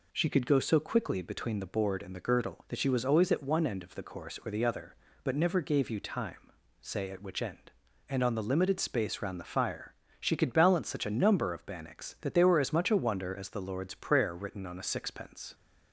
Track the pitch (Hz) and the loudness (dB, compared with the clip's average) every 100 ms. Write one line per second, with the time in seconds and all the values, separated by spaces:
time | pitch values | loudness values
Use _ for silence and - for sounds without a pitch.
0 | _ - 151 139 123 135 - 156 - 233 | _ -2 2 2 4 4 6 2 4 0
1 | 226 98 87 104 120 107 95 110 104 95 | 0 -4 -4 -6 -2 -2 0 0 0 0
2 | 95 92 - 123 98 - _ 120 139 123 | -6 -6 0 2 0 -8 _ -2 0 0
3 | 127 156 185 - 131 160 147 95 - - | 4 4 4 2 0 0 0 -2 -6 -10
4 | - 92 82 - 113 104 120 110 80 _ | -10 -10 -10 -10 -6 0 0 -2 -10 _
5 | _ _ - 135 170 185 143 147 127 107 | _ _ -4 0 0 0 2 0 0 -4
6 | - - 104 - - _ _ _ - 107 | -4 -6 -8 -10 -20 _ _ _ -8 -6
7 | 95 95 98 - 110 87 - _ _ _ | -4 -6 -8 -4 -6 -6 -20 _ _ _
8 | _ 131 123 113 104 147 185 190 - 123 | _ 0 2 0 0 2 2 0 0 -2
9 | 107 - 98 90 - 135 117 85 - _ | -2 -2 -4 -6 -2 -2 0 -4 -12 _
10 | _ _ - 160 139 160 180 175 110 - | _ _ -2 0 2 4 6 4 0 -6
11 | 110 107 196 185 101 85 - 87 78 - | -2 2 4 4 0 -4 -10 -10 -12 -14
12 | - - 143 175 180 165 135 151 175 208 | -16 -8 0 4 6 4 2 0 2 2
13 | 117 98 92 95 95 104 92 92 95 - | 2 0 -4 -6 -6 -6 -4 -4 -6 -10
14 | - 143 98 87 98 101 92 90 - - | 2 2 2 -2 -8 -6 -8 -8 -6 -6
15 | - - - - - - _ _ _ | -8 -12 -14 -14 -18 -18 _ _ _